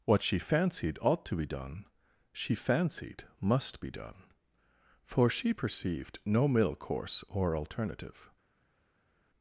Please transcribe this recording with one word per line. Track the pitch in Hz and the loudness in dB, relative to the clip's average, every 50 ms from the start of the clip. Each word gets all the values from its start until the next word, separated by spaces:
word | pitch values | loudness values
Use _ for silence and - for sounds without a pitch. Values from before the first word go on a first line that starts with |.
| _ | _
What | - 107 98 | 4 4 4
she | - - 104 87 | 4 2 0 0
fancied | - - 151 151 185 185 - - - 80 71 - | 2 2 2 2 2 2 0 -2 -4 -4 -4 2
ought | - 123 160 - - | 2 2 2 2 -2
to | - - | -4 -2
be | 82 76 | -2 -2
done, | 71 73 67 65 67 73 95 101 _ _ _ _ _ _ _ _ _ _ | -4 -4 -8 -8 -10 -10 -12 -14 _ _ _ _ _ _ _ _ _ _
she | - - - 120 | -10 -2 -2 -2
fancied | - - - 120 147 180 160 - - - - - - - - - _ | 0 2 0 2 2 2 0 -2 -4 -8 -12 -12 -16 -18 -20 -10 _
must | - 98 117 135 - - - - | 2 2 2 2 2 -2 -6 -6
be | - 67 | -10 -10
done; | - - 53 55 - - - _ _ _ _ _ _ _ _ _ _ _ _ _ _ _ _ | -8 -10 -12 -12 -14 -18 -20 _ _ _ _ _ _ _ _ _ _ _ _ _ _ _ _
for | - - 131 123 117 | -2 4 4 4 6
she | - - - 233 | 4 2 0 0
perceived | 233 - - 113 - - - 95 85 67 65 - - - _ | 0 0 -2 -4 -4 -2 -2 -2 -2 -2 -6 -10 -14 -8 _
no | 104 104 117 139 | 2 2 4 4
middle | 147 127 113 107 78 71 | 4 4 4 4 2 0
course | - - - - - - 95 - - - _ | -4 -6 -4 -4 -4 -2 -4 -6 -6 -6 _
or | - 98 95 87 80 | -2 0 0 2 2
alternative. | 78 76 - - - 113 101 - - - - - - - - _ _ _ _ _ _ _ _ _ _ _ _ _ _ _ _ _ _ _ _ _ _ | 0 -2 -4 -4 -4 -4 -4 -6 -8 -12 -14 -14 -18 -20 -20 _ _ _ _ _ _ _ _ _ _ _ _ _ _ _ _ _ _ _ _ _ _